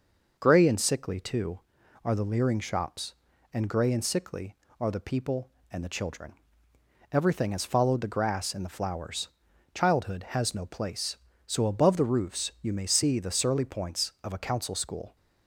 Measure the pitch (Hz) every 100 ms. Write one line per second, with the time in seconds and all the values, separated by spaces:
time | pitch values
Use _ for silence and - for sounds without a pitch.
0 | _ _ _ _ 127 170 165 107 - 135
1 | - 95 - 123 87 87 _ _ _ -
2 | 117 107 101 113 127 110 - 92 85 -
3 | - _ _ _ _ 117 107 113 123 120
4 | - 180 - 95 95 - _ _ 113 101
5 | - 131 127 131 - _ _ 92 87 -
6 | 90 - - - _ _ _ _ _ _
7 | _ 143 175 165 110 98 - 123 123 131
8 | 113 107 110 98 - 98 90 - 98 85
9 | 80 - - _ _ _ _ - 180 156
10 | 95 92 - 127 117 101 90 - 104 -
11 | - - _ _ - - 110 101 160 185
12 | 120 123 90 - - - 113 98 95 -
13 | 151 123 104 - 127 135 131 - 87 85
14 | - _ 104 92 - 123 - - - 85
15 | - _ _ _